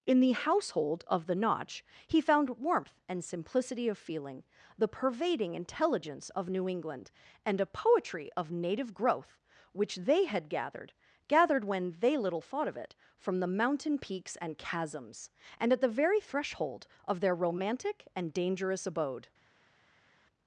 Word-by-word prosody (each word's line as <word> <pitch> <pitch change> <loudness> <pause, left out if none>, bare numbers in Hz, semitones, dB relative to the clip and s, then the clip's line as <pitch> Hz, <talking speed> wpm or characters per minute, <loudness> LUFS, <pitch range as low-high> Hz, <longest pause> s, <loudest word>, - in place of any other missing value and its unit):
In 260 0 +7
the 255 0 +7
household 245 - +1
of 175 -3 0
the 180 - +1
Notch 215 +4 0 0.2
he 320 -1 +5
found 295 -4 +4
warmth 330 +8 0
and 180 -1 -5
simplicity 240 +9 -2
of 210 -4 -1
feeling, 140 -4 -8 0.3
the 220 - +3
pervading 260 - 0
intelligence 175 - -2
of 190 -1 -4
New 185 0 -1
England, 160 -7 -6 0.3
and 200 -2 +1
a 195 - +3
poetry 390 - +2
of 175 -2 -3
native 190 +7 -2
growth 235 +7 0 0.3
which 210 -1 -1
they 290 - +4
had 185 - -3
gathered - - -6 0.3
gathered 300 -5 +6
when 185 -3 -2
they 250 +5 +5
little 185 - -1
thought 275 - -3
of - - -5
it - - -12 0.2
from 185 -2 -2
the 180 - +1
mountain 265 - +1
peaks 190 -7 -8
and 165 -3 -8
chasms, 150 -9 -6 0.3
and 230 - +3
at 255 0 +4
the 260 - +6
very 310 - +4
threshold 290 -8 -4 0.2
of 205 -3 -1
their 190 -3 +4
romantic 195 - -2
and 170 -4 -4
dangerous 190 +2 -1
abode. 160 -7 -3
195 Hz, 155 wpm, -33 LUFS, 175-265 Hz, 0.3 s, In